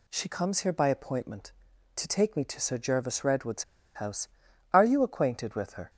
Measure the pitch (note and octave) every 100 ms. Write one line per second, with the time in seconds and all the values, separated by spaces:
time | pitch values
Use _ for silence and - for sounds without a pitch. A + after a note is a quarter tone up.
0 | _ - - - F3+ G3+ F#3+ E3 C#3+ C3
1 | - B2+ - G#2 - - - _ _ -
2 | - - G#3+ D#3 C3+ - - B2 B2+ C3
3 | B2 - C#3 C3+ A#2 G#2+ - _ _ -
4 | G#2 G2+ - _ _ _ _ F#3 A3+ C#4
5 | B3+ - C#3 A#2+ A2+ A2 G2 - F2